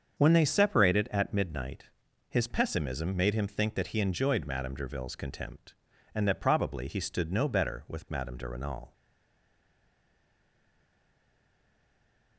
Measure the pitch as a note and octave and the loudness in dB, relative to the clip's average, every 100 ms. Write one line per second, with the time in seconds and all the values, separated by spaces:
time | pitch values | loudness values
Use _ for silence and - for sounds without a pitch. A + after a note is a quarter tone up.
0 | _ _ D3+ E3 D#3 - G3+ - F#2+ F#2+ | _ _ 6 6 4 2 4 6 6 4
1 | G#2+ G2+ G2 G2+ F#2 D2 C2 D2 - _ | 0 -2 0 0 0 -2 -6 -8 -16 _
2 | _ _ _ B2 A#2 - B3 - C#2+ C2 | _ _ _ -2 0 0 0 0 -2 -2
3 | E2 F#2 F#2+ A2 G2+ - G#2+ - F2 A2 | -2 2 2 2 -2 -2 -2 -2 -2 0
4 | G2 F2+ C3+ A#2 C#2 C2 C2 C2+ C2+ C2+ | 0 0 0 0 -2 -4 -4 -6 -6 -6
5 | B1+ - C2+ - A#1+ - - _ _ _ | -8 -8 -8 -8 -10 -10 -20 _ _ _
6 | _ G#2+ G2+ F#2+ C3 D3+ F2 C2 B1+ G2 | _ 0 0 2 0 0 0 -4 -6 -6
7 | - - D#2+ G2 C#3 G#2 C#2 A#1 - D#2+ | -4 -4 -2 0 0 0 0 -4 -10 -10
8 | - D2 B1+ B1 B1 B1 C#2 A#1+ A1 _ | -6 -6 -6 -6 -8 -6 -6 -6 -12 _
9 | _ _ _ _ _ _ _ _ _ _ | _ _ _ _ _ _ _ _ _ _
10 | _ _ _ _ _ _ _ _ _ _ | _ _ _ _ _ _ _ _ _ _
11 | _ _ _ _ _ _ _ _ _ _ | _ _ _ _ _ _ _ _ _ _
12 | _ _ _ | _ _ _